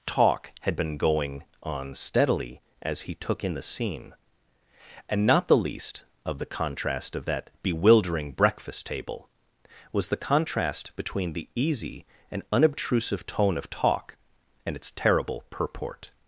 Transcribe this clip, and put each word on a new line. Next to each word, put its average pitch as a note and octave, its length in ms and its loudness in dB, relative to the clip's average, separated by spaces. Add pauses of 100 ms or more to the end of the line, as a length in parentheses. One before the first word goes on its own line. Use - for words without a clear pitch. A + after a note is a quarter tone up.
Talk F#2+ 460 2 (100)
had F#2 140 0
been D#2 220 -2
going D2 460 2 (200)
on C2+ 320 -4
steadily E2+ 640 0 (200)
as D#2 200 -4
he F#2 140 -8
took - 280 -4
in F#2 100 0
the C#2 80 -4
scene; D#2 520 -4 (960)
and G#2 180 0
not C#3 220 4
the D3 100 8
least C2+ 480 -4 (200)
of D#2 140 -4
the - 60 -4
contrast C#2 680 -4
of D2 100 -4
that C#2 260 -4 (120)
bewildering F2 680 6
breakfast - 540 0
table B1 420 -6 (640)
was G2+ 160 0
the - 80 0
contrast B2 800 -2
between F2+ 360 -4
the D#2+ 220 -6
easy A#2+ 500 -2 (260)
and G2 120 -6 (100)
unobtrusive B2 760 2
tone G2+ 300 2
of - 140 -8
talk - 460 -2 (480)
and D2+ 120 -4
its - 140 -6
terrible D2+ 600 0
purport. - 600 -8 (160)